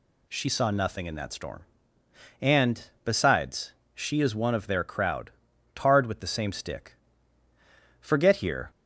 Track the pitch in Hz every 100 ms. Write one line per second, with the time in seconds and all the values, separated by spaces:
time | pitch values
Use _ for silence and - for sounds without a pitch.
0 | _ _ _ - 143 - 113 101 95 -
1 | 87 78 65 - 71 50 - _ _ _
2 | _ _ - _ 131 143 123 113 - _
3 | - 110 139 104 69 - - _ _ -
4 | - 147 143 107 117 117 98 92 85 -
5 | 92 69 57 _ _ _ _ - 135 139
6 | 120 107 92 - 104 - - 71 - _
7 | _ _ _ _ _ _ _ _ _ _
8 | - 151 180 196 87 67 62 _